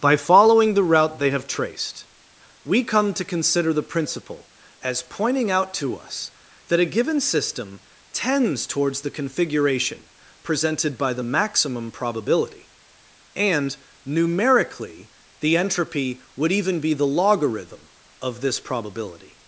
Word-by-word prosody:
By 145 0 +6
following 215 +8 +7
the 200 -1 +4
route 155 -2 +3
they 140 0 +3
have 140 -1 -3
traced, - - -5 0.6
we 200 - +2
come 210 -3 +2
to 185 - -3
consider 175 -2 +1
the 150 -1 -1
principle 165 -4 -6 0.4
as 125 0 -2
pointing 230 - -1
out 190 0 0
to 140 -7 -3
us - - -9 0.4
that 170 - +3
a 175 -1 +3
given 255 - 0
system 130 - -2 0.3
tends 250 - 0
towards 140 -1 -2
the 145 0 -5
configuration 145 -3 -1 0.4
presented 155 -3 -1
by 135 -2 -1
the 125 0 -6
maximum 130 - 0
probability, 115 -3 -3 0.7
and, 150 -9 +1 0.3
numerically, 170 - +1 0.3
the 155 +2 +3
entropy 165 -9 -2 0.2
would 160 +6 +1
even 190 -3 0
be 155 0 0
the 145 -1 +1
logarithm 150 - 0 0.3
of 125 -2 -6
this 135 -1 -1
probability. 105 -7 -8
155 Hz, 130 wpm, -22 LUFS, 135-190 Hz, 0.7 s, following